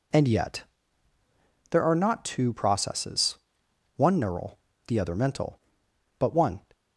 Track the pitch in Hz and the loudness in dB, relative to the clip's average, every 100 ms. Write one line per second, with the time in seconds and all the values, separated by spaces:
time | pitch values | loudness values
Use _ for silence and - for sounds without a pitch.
0 | _ 151 139 104 - - - _ _ _ | _ 2 4 2 0 -8 -16 _ _ _
1 | _ _ _ _ _ _ _ 170 160 165 | _ _ _ _ _ _ _ 2 2 2
2 | 196 - - - 123 113 104 101 - - | 0 -2 -6 -2 -2 0 0 0 -2 -6
3 | - - - - _ _ _ _ _ - | -6 -2 -2 -4 _ _ _ _ _ 0
4 | 147 190 104 87 95 - _ _ - 113 | 2 2 -2 -4 -8 -14 _ _ -4 -2
5 | 87 87 135 - - - _ _ _ _ | -2 -2 -2 -2 -8 -8 _ _ _ _
6 | _ _ 120 160 143 95 _ _ _ | _ _ 0 2 0 -2 _ _ _